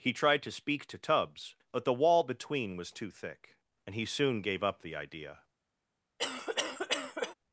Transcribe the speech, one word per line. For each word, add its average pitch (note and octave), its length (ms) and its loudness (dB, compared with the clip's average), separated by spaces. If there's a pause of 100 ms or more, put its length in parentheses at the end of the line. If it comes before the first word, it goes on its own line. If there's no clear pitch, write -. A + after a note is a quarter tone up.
He B2 100 4
tried D3 280 4
to A2+ 100 -6
speak - 360 -4
to - 100 -12
Tubbs, F#2+ 580 0 (160)
but B2 120 -2
the C3+ 80 2
wall E3 320 6
between B2 540 -2
was F2 120 -6
too G#2 200 -8
thick, - 480 -12 (280)
and G2 80 -10
he A2 120 -4
soon C3 340 2
gave F#2+ 240 0
up G2 160 0
the D#2 160 -8
idea. D2 480 -10 (2000)